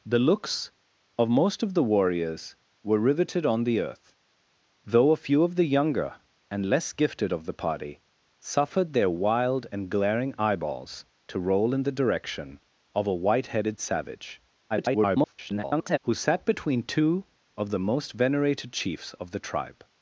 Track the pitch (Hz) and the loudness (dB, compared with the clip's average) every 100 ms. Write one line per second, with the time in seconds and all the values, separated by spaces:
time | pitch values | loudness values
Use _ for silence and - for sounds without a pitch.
0 | 110 120 131 202 - - - _ _ _ | 2 2 4 2 -2 -8 -10 _ _ _
1 | _ - 117 120 190 - 214 180 120 104 | _ -2 2 4 2 0 -2 0 4 4
2 | 92 87 82 80 - - _ _ 104 107 | 4 2 -2 -6 -12 -20 _ _ 0 2
3 | 117 147 175 180 147 113 120 110 78 60 | 4 2 0 0 0 0 2 0 -2 -8
4 | _ _ _ _ _ _ _ _ - 117 | _ _ _ _ _ _ _ _ 4 6
5 | 139 156 - 143 175 175 165 139 156 113 | 6 4 4 4 4 2 2 2 2 0
6 | 71 - _ _ _ 101 95 143 - - | -4 -8 _ _ _ -4 0 0 0 -2
7 | 151 - 98 87 80 - 85 76 76 - | -2 0 -2 -2 -4 -6 -4 -4 -8 -14
8 | _ _ _ _ - - 143 190 175 131 | _ _ _ _ -4 -2 0 -2 0 2
9 | 95 85 101 117 123 131 - 101 92 101 | 2 2 0 2 0 -2 -6 -8 -4 0
10 | 101 113 135 127 107 98 78 65 65 - | 0 0 -4 -2 0 0 -2 -6 -10 -16
11 | - _ - 95 90 98 113 135 135 135 | -20 _ -8 -4 0 2 2 0 -2 0
12 | 127 85 - - 71 71 _ _ _ 101 | 0 0 -4 -10 -12 -16 _ _ _ -2
13 | 101 90 92 120 131 113 107 107 - 85 | -2 0 2 2 0 -2 -2 -4 -4 -4
14 | 73 - - - _ _ _ 107 - 127 | -4 -12 -16 -18 _ _ _ -2 0 2
15 | 101 95 147 - - 101 135 147 - 160 | 4 4 0 -4 -8 -8 -2 -4 -2 -2
16 | - 113 - 170 - 214 156 123 113 - | -2 -2 0 0 0 -2 -2 -2 -2 0
17 | 151 180 - _ _ - 104 98 98 135 | 2 0 -4 _ _ -8 -4 -2 0 -2
18 | - 107 127 143 143 139 127 - 95 80 | -4 -2 0 2 0 -2 -6 -6 -6 -6
19 | - - 90 98 - 78 64 64 - _ | -10 -12 -10 -8 -6 -6 -6 -14 -20 _